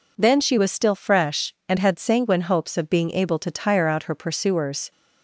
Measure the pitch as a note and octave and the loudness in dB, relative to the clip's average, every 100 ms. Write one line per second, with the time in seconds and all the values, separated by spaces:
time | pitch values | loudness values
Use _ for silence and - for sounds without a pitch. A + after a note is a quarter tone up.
0 | _ - G#3+ C#4+ - A#3+ G3 - A3 G3 | _ 0 2 4 2 2 2 2 0 0
1 | - G3 D3+ - - _ - F#3 G3 F3 | 2 2 2 -4 -8 _ -4 0 2 0
2 | - A#3 A#3 F3+ F3 F3 - - D#3 F3 | 0 0 2 0 2 -2 0 -6 0 0
3 | E3 - F#3 D#3+ F3 - G#3 G3+ D#3+ D#3 | 0 -2 -2 -2 -4 -4 0 2 2 -2
4 | - D3+ E3+ - G3+ F3 C#3+ C#3 - _ | -4 -6 -6 -4 -2 0 -2 -6 -12 _
5 | _ _ | _ _